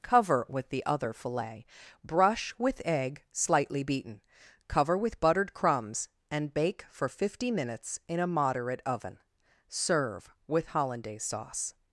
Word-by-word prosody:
Cover 190 - +5
with 135 -1 -5
the 130 - -3
other 145 -6 0
fillet, 115 -2 -6 0.4
brush 190 +7 +4
with 255 +2 0
egg 145 -4 -1
slightly 140 -3 +3
beaten, 130 -7 -4 0.5
cover 165 +5 +4
with 225 +3 -1
buttered 175 +4 +4
crumbs, 130 - +1 0.2
and 150 -1 -2
bake 160 +6 0
for 135 - -3
fifty 200 - -2
minutes 120 - -3
in 170 +1 -2
a 175 - +2
moderate 130 -6 0
oven. - - -4 0.5
Serve - - 0 0.2
with 160 +3 +1
Hollandaise 120 -8 -2
Sauce. - - -4
145 Hz, 135 wpm, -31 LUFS, 125-175 Hz, 0.5 s, Cover